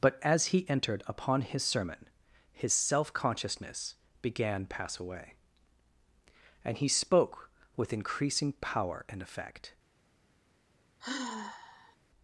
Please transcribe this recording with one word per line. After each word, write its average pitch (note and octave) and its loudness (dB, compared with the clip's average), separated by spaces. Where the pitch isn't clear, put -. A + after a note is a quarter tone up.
But C3+ 4
as D#3 6
he F#3 4
entered B2 0
upon C3+ 0
his C3 -2
sermon F2+ -2
his - 0
self - 2
consciousness - -2
began G#2+ 0
pass - -6
away, F2+ -8
and A#2 -2
he C#3+ 0
spoke - 2
with A#2 0
increasing C#3 0
power - -4
and G2 -8
effect. - -12